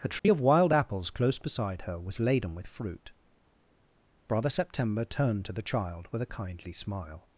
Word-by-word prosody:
A - - -2
tree 210 +1 +4
of 210 - +6
wild 155 +7 +7
apples 100 - +2
close 125 0 +2
beside 100 -11 -1
her 90 -2 -7
was 95 +6 -5
laden 115 -8 +1
with 90 +2 -12
fruit. - - -10 1.2
Brother 110 +6 +1
September 130 - +1
turned 115 -5 -1
to 110 - -7
the 110 - -6
child 85 -8 -3
with 115 - -3
a 125 - -6
kindly 90 -4 -9
smile. 90 -2 -5
110 Hz, 180 wpm, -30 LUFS, 90-130 Hz, 1.2 s, wild